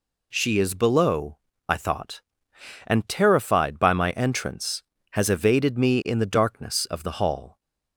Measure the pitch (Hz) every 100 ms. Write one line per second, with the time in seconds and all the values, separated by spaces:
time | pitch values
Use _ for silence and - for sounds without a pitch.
0 | _ _ _ - 123 104 95 92 117 139
1 | 170 80 73 - _ _ - 85 - 76
2 | - - _ _ _ _ - - - 113
3 | - - 208 170 - 95 73 76 92 90
4 | 90 - 127 127 - - - - _ _
5 | _ 104 101 92 107 131 139 120 127 127
6 | - 117 104 113 110 _ 76 - - 82
7 | 82 - 92 67 64 _ _ _ _